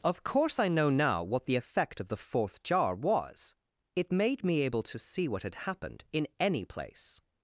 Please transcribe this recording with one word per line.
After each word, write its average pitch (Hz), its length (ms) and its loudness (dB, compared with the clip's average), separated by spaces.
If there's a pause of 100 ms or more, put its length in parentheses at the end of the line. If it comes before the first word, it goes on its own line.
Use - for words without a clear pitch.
Of - 200 0
course 294 360 2
I 214 100 2
know 160 200 4
now 135 340 4
what 104 240 -2
the 127 100 2
effect - 440 -2
of 95 80 -6
the 110 80 -2
Fourth - 480 -2
Jar 139 320 2
was; 113 580 -2 (420)
it 180 160 0
made 214 320 2
me 170 180 2
able 120 220 0
to - 140 -8
see - 300 -4
what 98 160 -2
had - 220 -8
happened 76 460 -8
in 156 140 -2 (140)
any 170 240 0
place. - 560 -8 (240)